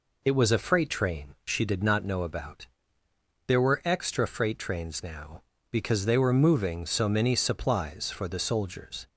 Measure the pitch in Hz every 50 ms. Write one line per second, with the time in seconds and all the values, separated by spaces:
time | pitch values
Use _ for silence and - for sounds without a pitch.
0 | _ _ _ _ _ 135 139 135 123 101 113 104 - - 180 175 160 - - -
1 | 104 92 82 73 73 71 - _ _ - - - 113 101 104 90 101 107 104 104
2 | 92 98 95 90 90 82 80 82 76 76 - - - _ _ _ _ _ _ _
3 | _ _ _ _ _ _ _ _ _ - 127 127 127 135 139 - - 170 180 175
4 | - - - - 117 - - - 117 110 110 - - - 95 85 82 82 76 -
5 | - 85 80 76 76 76 78 - _ _ _ _ _ _ - 113 - - 117 101
6 | 98 110 117 127 131 127 127 131 147 165 165 123 98 87 82 85 85 - - -
7 | 113 104 104 107 113 123 127 - - - 113 - - 135 120 98 80 76 76 -
8 | - - - - 101 87 92 90 - - 120 110 101 90 - - - - - -
9 | - _ _